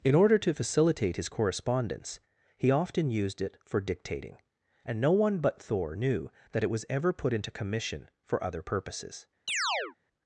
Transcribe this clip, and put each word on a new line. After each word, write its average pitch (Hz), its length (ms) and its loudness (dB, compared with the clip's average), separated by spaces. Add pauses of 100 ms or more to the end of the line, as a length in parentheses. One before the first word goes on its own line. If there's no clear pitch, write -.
In 135 120 4
order 208 240 8
to 170 140 2
facilitate 147 640 2
his 87 120 -4
correspondence, 110 920 -2 (360)
he 127 140 2
often 156 400 0
used 101 300 -2
it - 240 -4
for 104 160 0
dictating, 82 560 -6 (480)
and 110 160 -6
no 143 100 4
one 202 300 2
but - 200 0
Thor 87 360 -2
knew 104 360 -2 (220)
that 110 120 0
it 104 60 2
was 113 200 -2
ever 151 240 0
put - 180 -2
into 107 180 -4
commission 101 600 -6 (120)
for - 220 -2
other 85 180 -4
purposes. - 640 -6 (1000)